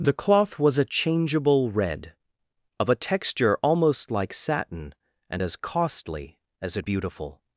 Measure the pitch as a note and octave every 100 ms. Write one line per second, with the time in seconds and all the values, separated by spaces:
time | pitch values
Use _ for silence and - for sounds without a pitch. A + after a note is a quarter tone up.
0 | C#3 - - G3+ G#3 - D3 C3+ C#3 -
1 | E3 E3 D#3+ D3+ C#3+ C#3 B2 G2+ F#2 D#2
2 | D#2 _ _ _ _ _ _ _ A2+ B2
3 | - F#3+ - - A#2 G2+ C#3+ E3+ D#3+ C#3
4 | - G#2+ F#2+ - - D3 - E2+ D2+ _
5 | _ _ _ F#2 F2+ - - E3+ E3+ -
6 | - D2+ C#2+ _ _ _ F#2+ G2+ F#2 G2
7 | F2+ - D2 D2 _